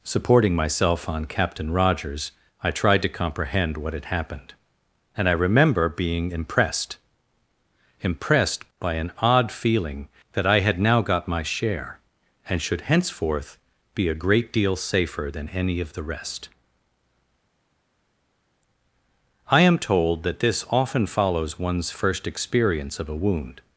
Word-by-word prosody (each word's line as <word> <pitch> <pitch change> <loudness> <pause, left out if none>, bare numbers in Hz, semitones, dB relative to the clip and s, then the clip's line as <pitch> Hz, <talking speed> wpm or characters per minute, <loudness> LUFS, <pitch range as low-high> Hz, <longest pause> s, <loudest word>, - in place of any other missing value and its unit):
Supporting 115 -7 +4
myself 80 +2 +1
on 80 -1 -4
Captain 80 +1 -3
Rogers, 85 -5 0 0.3
I - - +1
tried - - +4
to - - +1
comprehend 85 -6 -2
what 80 +2 -6
had 80 - -8
happened, - - -6 0.6
and - - 0
I 90 - +5
remember 90 - +4
being 85 +1 -3
impressed 80 -2 -1 1.0
impressed - - +1 0.2
by 85 -2 -2
an 80 +2 -4
odd 120 0 +4
feeling 80 - -2 0.2
that 95 - -2
I 100 0 +6
had 100 -2 +1
now 115 +3 +5
got 90 -3 -1
my 85 -2 -2
share, 85 - -3 0.5
and - - -2
should 85 - -2
henceforth 85 - -1 0.4
be - - 0
a 80 - 0
great 105 +8 +1
deal 100 -5 +1
safer 90 -6 -1
than 75 +1 -8
any 90 0 -2
of 80 -4 -7
the - - -8
rest. - - -8 3.0
I - - +8
am 175 -2 +7
told 85 -4 +1
that 90 -2 -4
this 115 -4 +1
often 125 -3 +1
follows 90 -6 -1
one's 90 -2 -2
first - - -2
experience 85 - -1
of 80 - -6
a 75 - -6
wound. 80 -8 -3
90 Hz, 140 wpm, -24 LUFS, 80-105 Hz, 3.0 s, I